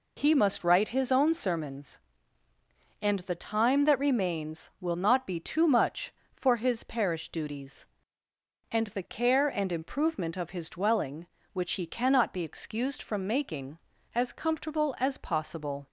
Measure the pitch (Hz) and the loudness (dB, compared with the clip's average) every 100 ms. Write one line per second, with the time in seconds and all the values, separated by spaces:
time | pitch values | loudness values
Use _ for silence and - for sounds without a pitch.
0 | _ - 294 302 202 - 175 180 214 254 | _ 0 4 4 4 2 4 4 4 -2
1 | 254 262 302 320 196 165 151 135 143 - | 2 2 2 0 -2 -2 -4 -8 -12 -18
2 | _ _ _ _ _ _ _ _ _ _ | _ _ _ _ _ _ _ _ _ _
3 | 208 202 - 175 - 214 233 277 285 247 | 0 0 -2 -6 -2 0 2 4 4 4
4 | 285 247 185 165 156 160 - _ 180 170 | 2 2 2 0 -4 -8 -14 _ -2 0
5 | 196 254 - 170 - - 330 247 151 - | 4 2 0 -6 -4 0 4 4 4 -2
6 | - _ _ - 262 240 247 226 - 233 | -12 _ _ -2 0 2 0 -2 -6 -2
7 | 196 160 - 165 151 143 139 - - _ | 0 -2 -4 -6 -4 -6 -10 -16 -20 _
8 | _ _ _ _ _ _ _ 226 220 - | _ _ _ _ _ _ _ -2 -2 -4
9 | - - 240 262 285 202 190 170 160 269 | -8 0 2 4 2 0 -2 -2 -4 0
10 | 320 - 165 185 165 180 160 - 202 226 | 0 2 -4 -2 -4 -4 -6 -2 2 2
11 | 139 151 170 _ _ 185 175 - 165 - | 0 -6 -14 _ _ -4 -2 -4 -6 0
12 | 254 269 208 185 160 - - 220 262 269 | 2 4 2 -2 -6 -8 -8 -4 -2 -4
13 | - 202 190 254 277 143 131 160 _ _ | -4 -4 0 -2 -2 -6 -8 -12 _ _
14 | _ 233 247 - 320 320 - 302 302 - | _ -2 -2 -2 -4 -2 -4 0 -2 0
15 | 269 262 - 160 156 160 147 143 143 | -2 -2 -2 -2 -2 -6 -4 -6 -8